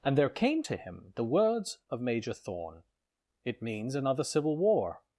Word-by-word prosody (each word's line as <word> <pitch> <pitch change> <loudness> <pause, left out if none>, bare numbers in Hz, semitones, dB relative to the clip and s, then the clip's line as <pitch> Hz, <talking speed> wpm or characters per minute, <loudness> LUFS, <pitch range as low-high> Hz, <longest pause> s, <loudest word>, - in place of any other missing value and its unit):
And 140 0 +2
there 145 -2 +6
came 290 - +2
to - - -4
him 90 +1 -15
the 115 - -1
words 220 - +2
of - - -4
Major 120 -2 -1
Thorne: 85 -1 -9 0.6
"It 120 -3 -5
means 115 +4 -4
another 135 +1 +1
civil 155 0 +1
war!" 210 +6 +3
135 Hz, 175 wpm, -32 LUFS, 115-175 Hz, 0.6 s, there